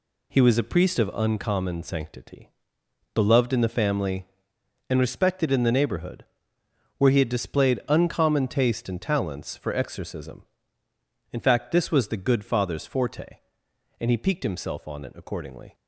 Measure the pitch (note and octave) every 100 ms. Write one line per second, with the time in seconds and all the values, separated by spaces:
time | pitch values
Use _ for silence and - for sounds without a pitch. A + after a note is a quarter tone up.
0 | _ _ _ C3+ B2 A2+ G#2+ F3+ F3+ -
1 | G2 - A2 A2 - G2 F#2 E2+ E2 E2+
2 | D#2 - - - - _ _ _ _ _
3 | _ - G#2 A#2 B2 B2+ A2+ - G#2 G2+
4 | G2 F#2+ - _ _ _ _ _ _ B2+
5 | B2+ - F#3 - D3 C3+ A#2+ B2 C#3+ F2
6 | D#2+ C2 - _ _ _ _ _ _ _
7 | C#3 C#3 B2+ A#2+ - C#3+ C3+ A#2+ - D#3
8 | F3 - D#3+ D3 C3 - B2+ A2 - F2+
9 | - D3 F2 C#2+ - - A2+ G#2 C3 -
10 | E2+ D#2+ D2+ G1+ _ _ _ _ _ _
11 | _ _ _ A#2 C3 A#2+ - F3 - D3+
12 | A2+ G#2 F#2 A#2 - A2+ F#2 D#2+ - C3+
13 | B2 - - - _ _ _ _ _ _
14 | A#2+ A#2 G3 F#3 A2+ F2+ - D2 - D2
15 | C2+ - - F#2 C#2+ B1+ G#1+ _